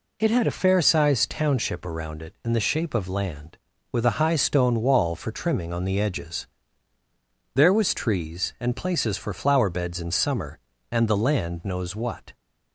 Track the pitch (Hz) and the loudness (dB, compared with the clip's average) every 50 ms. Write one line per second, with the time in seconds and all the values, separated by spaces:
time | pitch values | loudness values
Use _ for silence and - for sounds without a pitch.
0 | _ _ _ _ 220 214 226 247 220 147 - - - 185 185 185 156 - - 160 | _ _ _ _ 0 2 2 4 2 0 0 2 2 4 4 4 4 4 2 4
1 | 147 147 143 - - - - - 151 151 139 123 - - 92 85 - 90 82 82 | 4 4 2 2 0 -4 -2 0 2 2 2 2 0 -2 -6 -6 -6 -6 -4 -4
2 | 80 78 78 78 80 80 _ _ - 117 117 113 - - - 156 170 156 - 110 | -4 -4 -6 -8 -10 -12 _ _ -2 0 0 0 0 0 -2 -2 -2 0 -2 -2
3 | 92 92 92 101 101 90 76 71 76 78 - _ _ _ _ _ _ _ - 120 | -2 0 -2 0 0 -2 -4 -6 -12 -16 -18 _ _ _ _ _ _ _ -2 0
4 | 110 120 104 - 156 160 170 147 - - - 139 127 123 120 113 113 131 139 117 | 2 2 2 2 0 2 2 0 0 2 2 2 4 4 2 2 2 2 4 4
5 | 87 82 85 - - 110 - - - 175 151 98 82 85 87 87 92 95 95 98 | 2 2 -2 -4 -6 -8 -8 -4 -2 -2 -2 0 -2 -2 -2 -2 0 0 0 0
6 | 104 107 90 - - 80 - - - _ _ _ _ _ _ _ _ _ _ _ | 0 0 -2 -6 -8 -8 -8 -10 -10 _ _ _ _ _ _ _ _ _ _ _
7 | _ _ _ _ _ _ _ _ _ _ _ 131 147 180 196 220 202 - - - | _ _ _ _ _ _ _ _ _ _ _ 4 4 6 6 4 2 0 -2 -2
8 | - 117 104 90 82 78 82 90 - - - _ 120 123 123 - - 185 185 - | 0 0 0 0 0 -4 -6 -6 -8 -8 -8 _ -4 -2 -2 -2 -2 -2 -2 0
9 | - 113 98 - - 107 95 - - 139 143 135 113 95 85 90 87 87 87 87 | 0 -2 -2 -2 -4 -6 -6 -2 0 2 4 4 2 2 0 -2 -4 -2 -4 -4
10 | 85 87 - - - 147 139 110 78 71 78 _ _ _ _ _ _ _ 120 117 | -4 -4 -2 -2 -2 -2 -2 -2 -4 -6 -10 _ _ _ _ _ _ _ 0 0
11 | 117 101 107 101 110 131 151 117 85 85 87 85 85 98 92 90 90 87 95 107 | 2 2 2 2 2 2 2 0 0 -2 -6 -4 -4 -4 -2 -2 -4 -4 -4 -6
12 | 117 117 80 - _ - - _ _ _ _ _ _ _ | -6 -6 -6 -8 _ -20 -20 _ _ _ _ _ _ _